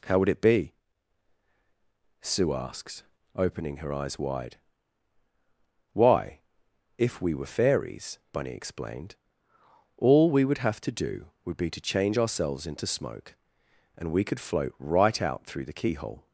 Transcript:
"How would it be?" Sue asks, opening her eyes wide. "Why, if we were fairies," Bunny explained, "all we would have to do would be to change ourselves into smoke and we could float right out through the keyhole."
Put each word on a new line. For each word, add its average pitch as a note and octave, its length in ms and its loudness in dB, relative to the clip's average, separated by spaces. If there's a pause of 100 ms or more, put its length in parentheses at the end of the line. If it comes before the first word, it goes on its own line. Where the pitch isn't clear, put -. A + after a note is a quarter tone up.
"How F#2+ 140 4
would F#2+ 100 4
it D#2 120 -2
be?" G#2+ 320 4 (1500)
Sue E2+ 320 0
asks, - 500 -10 (320)
opening E2 420 -2
her C#2+ 160 -6
eyes C#2 260 -6
wide. C2+ 380 -6 (1400)
"Why, G#2 480 4 (560)
if A#2+ 240 -2
we F2 120 0
were C#2 120 -4
fairies," A2 720 -2 (120)
Bunny C2+ 200 -6
explained, B1 640 -10 (840)
"all D3+ 340 8
we C#3 140 4
would C#3 140 0
have A2+ 220 0
to - 100 -2
do A#1 380 -6 (160)
would F2 120 -6
be E2+ 120 -2
to - 120 -10
change G#2 380 2
ourselves D#2 480 -2
into D#2 200 -6
smoke - 500 -10 (640)
and E2 120 -4
we F#2+ 120 2
could B2 160 -4
float D2 400 -4
right F2+ 420 2
out D2+ 240 -4
through C2+ 200 -8
the D2 80 -12
keyhole." C2 600 -6